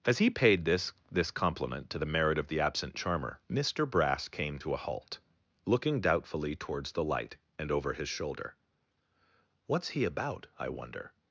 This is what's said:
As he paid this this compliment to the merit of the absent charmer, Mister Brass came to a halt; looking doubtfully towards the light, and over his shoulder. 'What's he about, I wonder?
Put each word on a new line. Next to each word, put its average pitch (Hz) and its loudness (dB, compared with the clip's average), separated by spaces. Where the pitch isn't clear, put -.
As 123 4
he - 4
paid 101 6
this 85 2
this 87 2
compliment 71 -2
to 85 -6
the 73 0
merit 78 2
of 71 -2
the 76 0
absent 76 -2
charmer, 78 -4
Mister 143 0
Brass 76 2
came 73 -6
to 69 -2
a - -6
halt; - -8
looking 123 2
doubtfully 78 2
towards - -8
the 82 0
light, 64 -2
and 76 -4
over 71 0
his 76 -4
shoulder. - -6
'What's 165 -2
he 131 2
about, 107 -4
I 65 -4
wonder? 60 -10